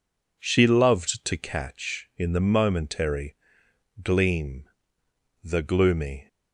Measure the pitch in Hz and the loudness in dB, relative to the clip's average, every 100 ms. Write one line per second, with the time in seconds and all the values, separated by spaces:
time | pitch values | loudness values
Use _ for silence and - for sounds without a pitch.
0 | _ _ _ _ - - 120 117 127 104 | _ _ _ _ -2 4 4 6 4 2
1 | - - - 82 - 78 65 - - - | -2 -8 -8 -8 -6 -8 -8 -10 -10 -10
2 | - - 85 87 98 110 107 87 78 - | -14 -6 -2 0 2 2 2 0 -4 -4
3 | 80 71 71 _ _ _ _ _ _ - | -4 -4 -8 _ _ _ _ _ _ -10
4 | 92 92 92 85 73 65 - _ _ _ | 0 2 2 0 -4 -10 -16 _ _ _
5 | _ _ _ _ 85 85 73 92 92 82 | _ _ _ _ -4 -4 0 4 4 2
6 | 71 67 - _ _ | -4 -8 -16 _ _